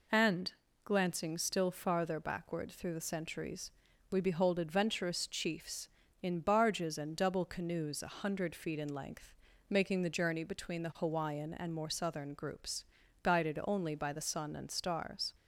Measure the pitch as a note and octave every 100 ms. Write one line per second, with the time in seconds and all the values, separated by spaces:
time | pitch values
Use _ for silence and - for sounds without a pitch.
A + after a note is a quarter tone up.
0 | _ A3 A3+ F3 F#3 - _ _ - G3+
1 | F3+ - D#3+ E3 - G3 F#3 - G3 E3+
2 | E3+ D#3 D#3+ G2+ - E3 - - F3+ E3
3 | - D#3+ D#3+ - D#3 - - _ _ _
4 | _ F#3+ F#3 E3 F#3 F3 D#3+ F#3+ G#3+ -
5 | F3+ E3+ - - F3+ D#3+ - - - _
6 | _ _ F#3 F3 D#3+ G#3+ A3+ F3 E3 D3+
7 | D3+ D#3+ F#3+ F#3 F3 - E3+ E3+ D3+ C#3+
8 | - - G3+ F#3+ F3 - E3+ D#3 D3 C#3+
9 | C#3 - - - - - _ G3 F#3+ F#3+
10 | F3 D#3 E3+ D#3+ E3 - - E3+ E3 -
11 | E3 D#3+ D#3 D3 D3+ - E3+ D#3+ D#3 -
12 | E3+ D#3 C#3+ C#3+ D3 - - - - _
13 | - _ - F3 D#3 D3+ - G3+ E3 D3+
14 | D3 D3+ - D#3+ D3+ D3+ - - F#3 E3
15 | - G3 - -